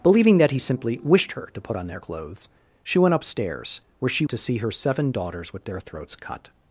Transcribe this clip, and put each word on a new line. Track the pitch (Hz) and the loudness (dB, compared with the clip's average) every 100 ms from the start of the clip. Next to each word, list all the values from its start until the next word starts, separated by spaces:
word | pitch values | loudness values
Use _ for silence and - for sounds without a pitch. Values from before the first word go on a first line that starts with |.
Believing | 175 220 226 190 | 6 6 6 6
that | 147 | 4
he | 135 | 4
simply | - 131 117 123 | 0 0 -2 -4
wished | 147 185 - | 2 2 2
her | - - | -8 -12
to | - | -14
put | - | -8
on | 101 | -8
their | 87 80 | -8 -12
clothes, | - 80 76 95 - _ _ _ | -10 -10 -10 -14 -18 _ _ _
she | - 185 | -2 4
went | 180 | 4
upstairs, | 165 - - 98 64 - - _ _ | 4 0 -2 -4 -6 -6 -8 _ _
where | 127 | -4
she | - 156 | -2 -2
to | - | 0
see | - 120 | 0 0
her | 113 | -2
seven | - 143 135 143 | -2 -2 0 -2
daughters | 120 90 85 85 | -2 -6 -8 -12
with | 95 | -12
their | - 92 | -10 -12
throats | - 80 73 | -12 -14 -10
cut. | - - - - _ _ | -12 -10 -14 -16 _ _